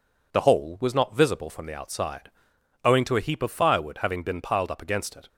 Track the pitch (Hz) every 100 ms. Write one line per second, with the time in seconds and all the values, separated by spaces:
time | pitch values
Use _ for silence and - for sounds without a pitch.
0 | _ _ _ 104 139 92 76 90 123 131
1 | 123 104 151 85 80 - 80 73 67 -
2 | 85 69 - _ _ _ _ _ 120 127
3 | 123 120 - 156 123 - 165 107 78 -
4 | 101 90 87 90 - 98 87 78 - 101
5 | - - -